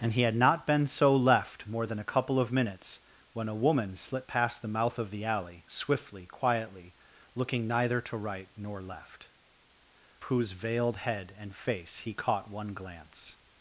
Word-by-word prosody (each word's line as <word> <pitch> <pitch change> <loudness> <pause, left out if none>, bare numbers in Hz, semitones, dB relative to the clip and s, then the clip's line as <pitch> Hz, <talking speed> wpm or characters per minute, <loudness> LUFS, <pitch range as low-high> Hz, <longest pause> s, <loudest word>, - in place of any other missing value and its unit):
And 115 -1 0
he 125 +2 +4
had 115 -2 +3
not 125 +8 +6
been 150 -1 +4
so 140 0 +6
left 130 -4 +4
more 115 +2 -2
than 110 -1 -5
a - - -6
couple 130 +3 +1
of 125 -2 +1
minutes 115 -8 -1 0.3
when 115 -1 -4
a 110 - -4
woman 115 -5 +2
slipped 130 +7 -4
past 120 0 0
the 115 - -7
mouth 115 +3 0
of 115 -4 -4
the 105 0 -7
alley, 90 -6 -3
swiftly, 95 -3 -2
quietly, 110 -7 -2 0.4
looking 125 -2 -1
neither 120 +1 +2
to 115 - -6
right 100 -3 -7
nor 105 -1 -8
left, 95 0 -14 1.0
whose 120 -5 +1
veiled 115 +4 -1
head 100 -4 -4
and 100 -2 -12
face 95 -8 -3
he 115 -2 -7
caught 100 +1 -1
one 105 0 -7
glance. 85 -5 -11
110 Hz, 175 wpm, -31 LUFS, 100-120 Hz, 1.0 s, not